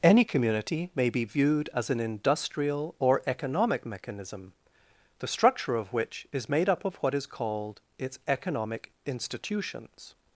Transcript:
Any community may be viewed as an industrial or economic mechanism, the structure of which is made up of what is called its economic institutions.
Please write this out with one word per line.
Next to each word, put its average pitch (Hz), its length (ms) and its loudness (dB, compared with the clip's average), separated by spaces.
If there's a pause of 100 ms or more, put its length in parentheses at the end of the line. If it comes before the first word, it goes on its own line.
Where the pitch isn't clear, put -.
Any 208 200 10
community 135 720 0
may 123 160 4
be 117 140 0
viewed 147 500 2
as 120 160 -2
an 120 80 0
industrial 143 1000 -2
or 131 280 4
economic 147 580 -2
mechanism, 98 680 -10 (680)
the - 80 -6
structure - 480 2
of 107 180 -4
which - 380 -2
is 123 180 -6
made 160 180 2
up 190 180 0
of 185 160 -4
what 135 120 0
is 143 140 -4
called 107 540 -6 (180)
its 131 180 -8 (100)
economic 120 640 -4 (160)
institutions. - 1080 -8 (200)